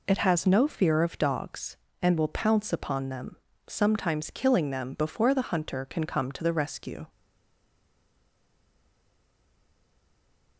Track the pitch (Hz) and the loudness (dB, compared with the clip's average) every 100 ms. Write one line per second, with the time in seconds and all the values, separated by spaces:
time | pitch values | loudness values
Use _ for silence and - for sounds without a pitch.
0 | - 190 190 175 190 190 294 - 170 156 | 0 0 2 4 4 4 4 2 2 2
1 | 170 - 147 131 - - - - _ _ | 0 0 -2 -2 -6 -10 -12 -14 _ _
2 | 180 165 156 - 214 214 - 165 - 135 | 2 2 0 0 2 2 0 -4 -4 -4
3 | 135 131 131 - _ _ - - 208 214 | -4 -6 -10 -14 _ _ -12 0 2 2
4 | 175 156 - - 262 220 147 135 127 156 | 0 -2 -4 0 2 4 2 -4 -6 -4
5 | 151 - 233 277 - 160 151 131 135 - | -4 0 2 2 0 -4 -2 -6 -4 -4
6 | 156 147 127 - 165 165 143 - - - | -2 -2 -4 -2 0 0 -2 -6 -10 -10
7 | 156 _ _ _ _ _ _ _ _ _ | -14 _ _ _ _ _ _ _ _ _
8 | _ _ _ _ _ _ _ _ _ _ | _ _ _ _ _ _ _ _ _ _
9 | _ _ _ _ _ _ _ _ _ _ | _ _ _ _ _ _ _ _ _ _
10 | _ _ _ _ _ | _ _ _ _ _